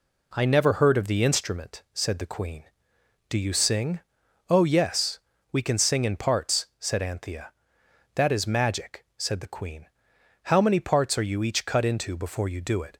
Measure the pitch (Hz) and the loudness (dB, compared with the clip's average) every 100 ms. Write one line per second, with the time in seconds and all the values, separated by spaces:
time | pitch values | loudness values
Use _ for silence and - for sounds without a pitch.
0 | _ _ _ - 127 143 147 117 143 131 | _ _ _ 0 4 6 4 6 6 6
1 | 101 104 123 - - 87 78 - _ - | 2 2 2 2 -2 -8 -8 -18 _ -6
2 | - 92 92 - 90 78 - _ _ _ | -4 -4 -6 -6 -8 -8 -18 _ _ _
3 | _ _ _ 107 98 92 - 107 135 175 | _ _ _ -2 -2 0 0 0 -2 -6
4 | _ _ _ _ _ 180 165 156 147 - | _ _ _ _ _ 4 4 2 0 -2
5 | - - _ _ _ 135 127 113 - 135 | -4 -8 _ _ _ -2 0 0 2 2
6 | 120 98 - 113 - - - _ - 104 | 0 0 0 0 0 -4 -4 _ -4 -4
7 | 92 87 - 80 - _ _ _ _ _ | -4 -6 -10 -12 -14 _ _ _ _ _
8 | _ - 143 117 95 113 120 104 - - | _ -2 0 0 0 2 2 -2 -10 -20
9 | _ _ - 101 - - 90 78 76 _ | _ _ -6 -6 -8 -10 -10 -12 -20 _
10 | _ _ _ _ - 175 214 185 - 147 | _ _ _ _ 2 4 4 2 2 0
11 | 135 - 104 101 113 - - 123 117 117 | 2 -2 -2 0 0 -2 0 0 2 -2
12 | - 87 92 - 98 90 90 104 76 | -4 -6 -6 -4 -4 -4 -2 -4 -4